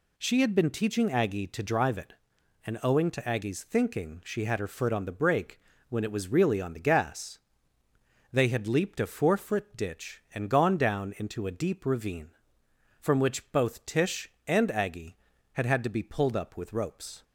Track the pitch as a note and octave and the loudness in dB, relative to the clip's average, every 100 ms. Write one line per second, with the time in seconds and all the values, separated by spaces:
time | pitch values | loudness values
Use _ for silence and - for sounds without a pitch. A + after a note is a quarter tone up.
0 | _ _ - B3 C4 G3 D#3+ - G#3+ A3+ | _ _ 0 2 4 4 2 2 0 2
1 | A3 B2+ A2 G2+ F#2+ - G2+ A2+ C3 G2 | 2 2 2 -2 -6 -6 -2 2 2 0
2 | - - _ _ _ _ - A2+ B2+ C#3+ | -8 -20 _ _ _ _ -10 -4 2 2
3 | E3+ - B2 A#2 G#2 F#2 - A3+ A#3+ A#2+ | 2 -2 -4 -2 -4 -8 -2 0 0 -2
4 | D#2+ E2+ - - A2 A2 G2+ - A#2+ G#2+ | -8 -12 -8 -6 -2 -2 -4 -2 0 0
5 | F#2+ F2+ E3 C#3+ - - _ _ _ A#2 | -4 -2 0 0 -4 -18 _ _ _ -4
6 | G#2+ G#2 F#2 C#3 F3+ G2+ F2+ E2 A2+ D#3 | -2 -4 0 4 4 2 -2 -4 2 2
7 | E2+ - - - _ _ _ _ _ _ | 2 -10 -14 -16 _ _ _ _ _ _
8 | _ _ _ B2 B2+ A#2+ G#2+ C3 G3 - | _ _ _ 2 2 2 2 0 0 -4
9 | G#2 - D3+ G3 - G#3 G#3 - G2 D#2+ | -6 2 2 2 0 -4 -4 -6 -6 -6
10 | - - _ G#2+ G#2 C3+ F3 F#3 A#2+ G2+ | -14 -18 _ -8 2 4 4 4 2 0
11 | G2 - G#2 - G2 F2+ F3 F#3+ C3 C3 | -6 -8 -8 -4 -6 -2 -4 -2 -2 -2
12 | G#2+ E2+ D#2 _ _ _ _ _ _ _ | -2 -8 -12 _ _ _ _ _ _ _
13 | - C3+ C3 B2+ _ C#3+ A#2 - - D#3 | 2 4 2 0 _ 0 0 -2 -2 0
14 | F3+ - - _ - F#3 A3+ A2 F#2+ E2+ | 0 -2 -12 _ 0 2 2 0 -2 -4
15 | E2 - _ _ _ - A#2 C3 A#2 G#2+ | -14 -18 _ _ _ -4 0 0 0 -4
16 | - - C#3 A2+ E2 - F2 G#2+ F#2 _ | -4 0 0 0 -6 -10 -6 -4 -4 _
17 | - - _ | -16 -16 _